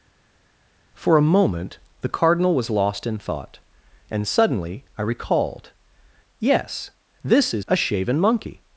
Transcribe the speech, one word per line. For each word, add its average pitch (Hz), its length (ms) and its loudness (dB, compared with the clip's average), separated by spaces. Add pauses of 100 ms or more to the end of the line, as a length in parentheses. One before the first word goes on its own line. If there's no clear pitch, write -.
(920)
For 170 220 2
a 151 160 4
moment 104 480 0 (220)
the 127 60 -4
cardinal 170 460 2
was 123 160 -2
lost 101 360 0
in 110 120 -4
thought 76 400 -8 (520)
and 104 180 -2
suddenly 113 560 -2 (120)
I 107 60 -6
recalled: 117 720 -4 (680)
Yes, - 540 -2 (320)
this 196 280 2
is 104 140 -4
a - 120 0
shaven 104 420 0
monkey! 214 420 -2 (140)